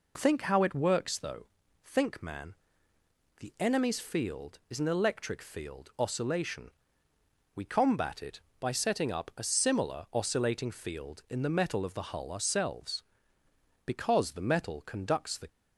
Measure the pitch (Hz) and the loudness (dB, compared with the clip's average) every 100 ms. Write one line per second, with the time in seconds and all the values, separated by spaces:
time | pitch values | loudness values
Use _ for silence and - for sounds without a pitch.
0 | _ - 277 302 - 196 190 143 165 185 | _ 2 4 4 4 4 4 4 4 4
1 | - - 78 60 - _ _ _ - - | 2 -6 -6 -8 -14 _ _ _ -2 0
2 | 277 - 85 73 76 98 _ _ _ _ | 0 -2 -8 -8 -10 -16 _ _ _ _
3 | _ _ _ _ - - 202 262 254 - | _ _ _ _ -16 0 2 4 2 0
4 | - 170 104 69 71 - _ 127 151 170 | -2 -2 0 -4 -10 -16 _ -2 0 4
5 | 214 - - 90 - - 73 67 - - | 2 0 -8 -8 -8 -10 -10 -12 -14 -2
6 | 120 - 120 170 165 - 60 _ _ _ | 0 0 -2 -2 -4 -6 -12 _ _ _
7 | _ _ _ _ _ - 98 - 269 190 | _ _ _ _ _ -10 0 4 4 4
8 | 76 - 71 - _ _ 127 127 226 208 | 0 -4 -12 -12 _ _ -2 0 0 2
9 | 180 175 - - 113 - 262 262 82 69 | 0 0 -6 -6 0 2 4 2 0 -6
10 | - 117 110 131 120 117 123 - 92 80 | -2 -2 0 2 2 0 -4 -6 -6 -6
11 | 69 76 _ 127 143 165 180 104 95 101 | -8 -12 _ -2 0 2 2 0 -2 -4
12 | 98 80 67 95 - 202 160 60 - - | -6 -6 -6 -4 0 0 0 -4 -8 -8
13 | _ _ _ _ _ _ _ _ - - | _ _ _ _ _ _ _ _ -6 -2
14 | - 233 104 87 98 165 - 73 - 104 | 4 4 4 -2 0 0 0 -8 -8 -6
15 | 95 - - - - _ _ | 0 0 0 -8 -8 _ _